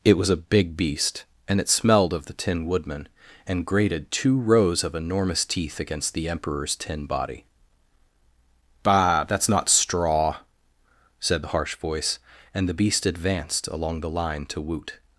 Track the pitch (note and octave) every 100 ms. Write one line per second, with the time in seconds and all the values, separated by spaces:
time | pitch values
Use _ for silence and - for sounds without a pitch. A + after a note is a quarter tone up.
0 | A2 F2+ F#2 E2+ - G#2 F2 D#2+ E2 D2
1 | - - - _ - G2 - - A2+ G#2+
2 | F2+ E2+ - - - F2 D#2+ F2+ D2 D2
3 | C#2+ _ - - - F2+ - G2 G#2 E2
4 | C#2+ - C3+ C3 A2 A2+ F#2 F2 F2 E2
5 | E2 F#2+ F#2+ E2 - - D#2 - D2+ D2+
6 | - E2 E2 E2 - C#2+ D2 - - D#2
7 | D2 C#2 C2+ B1 _ _ _ _ _ _
8 | _ _ _ _ _ _ _ _ G#2 G2
9 | F2+ E2 D2+ G2 - G2 - - - F2
10 | E2+ D#2 D#2 D#2 _ _ _ _ _ _
11 | _ _ - E2+ D2 E2 D2+ - E2 D#2
12 | - - _ - - G2+ F2+ E2 G#2 -
13 | G2 E2+ F2+ F#2 D#2+ - - D#2+ D#2+ D#2+
14 | D#2+ E2+ E2 D2+ D2 - D#2 D#2+ - -
15 | _